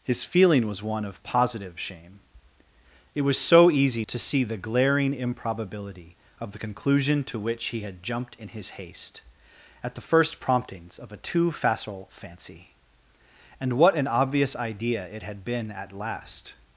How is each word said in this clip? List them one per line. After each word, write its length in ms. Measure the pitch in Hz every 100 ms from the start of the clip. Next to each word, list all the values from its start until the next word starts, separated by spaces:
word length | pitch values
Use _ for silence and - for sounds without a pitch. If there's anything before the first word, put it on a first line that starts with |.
His 200 | - 123
feeling 440 | - 180 185 143 110
was 160 | 95
one 220 | 107 107
of 180 | 104 -
positive 560 | - 123 123 110 98 82
shame. 420 | - 87 85 98 _ - _ _ _ _ _ _ _
It 80 | 147
was 160 | 139 135
so 320 | - 165 175
easy 340 | 147 139 117 110
to 120 | 123
see 260 | - 139
the 140 | 113 110
glaring 560 | 107 120 135 143 139
improbability 1000 | 127 123 117 117 110 98 104 101 90 85 _ _ _
of 120 | 110
the 60 | -
conclusion 680 | 107 101 143 139 135 147
to 160 | 135 113
which 280 | 107 117 -
he 120 | 117
had 240 | 104 90
jumped 320 | 85 120 123 -
in 140 | 107
his 200 | 110 95
haste, 500 | - 87 - - - - _ _ - - -
at 140 | 123 -
the 60 |
first 380 | - 160 156 -
promptings 580 | - 123 - 90 87 -
of 140 | 98
a 60 | 104
too 320 | - 175 170
facile 580 | 147 120 110 - 98 98
fancy. 600 | - 92 87 - 90 95 _ _ _ _ _ _ _ - -
And 140 | 131
what 220 | 123 175 165
an 100 | 131
obvious 500 | 117 135 143 135 -
idea 520 | 117 104 117 110 90
it 120 | 107
had 200 | 101 101
been 280 | 98 120 110
at 200 | 98 98
last! 600 | 98 110 98 - - - - _